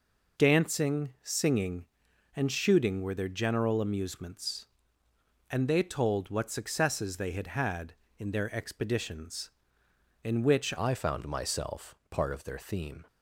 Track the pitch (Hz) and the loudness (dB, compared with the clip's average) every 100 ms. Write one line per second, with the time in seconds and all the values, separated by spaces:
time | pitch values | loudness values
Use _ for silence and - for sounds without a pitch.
0 | _ _ _ - 143 151 160 - 143 147 | _ _ _ 4 6 6 4 0 0 0
1 | 143 _ - - 160 120 92 90 87 _ | -4 _ -6 0 2 2 0 -4 -10 _
2 | _ _ _ - 139 - - 185 113 95 | _ _ _ -4 -2 2 6 6 4 0
3 | 95 95 95 92 113 113 113 110 104 101 | -2 -2 -4 0 0 2 2 2 2 0
4 | 92 - 90 92 - - - _ _ _ | -4 -6 -12 -8 -8 -8 -14 _ _ _
5 | _ _ _ _ _ 131 131 165 180 - | _ _ _ _ _ 0 2 2 2 2
6 | 113 101 95 101 113 - - - 156 - | 4 2 0 -2 -2 -6 -6 0 0 2
7 | 98 90 95 90 90 131 123 87 82 - | -4 -4 -4 -4 -4 -2 -2 -2 -8 -14
8 | _ _ 104 104 104 113 - - 107 117 | _ _ -4 -2 -2 -4 -8 -6 -2 -2
9 | - 80 80 - - _ _ _ _ _ | -2 -10 -10 -10 -12 _ _ _ _ _
10 | _ _ 113 117 127 135 - - 117 131 | _ _ -2 2 4 4 2 -2 -2 0
11 | 90 67 73 69 62 - - - - - | 0 -2 -4 -4 -2 -4 -4 -8 -14 -20
12 | _ - 71 67 - 67 - 98 76 69 | _ -2 -2 -2 -8 -10 -6 -6 -6 -10
13 | - _ | -18 _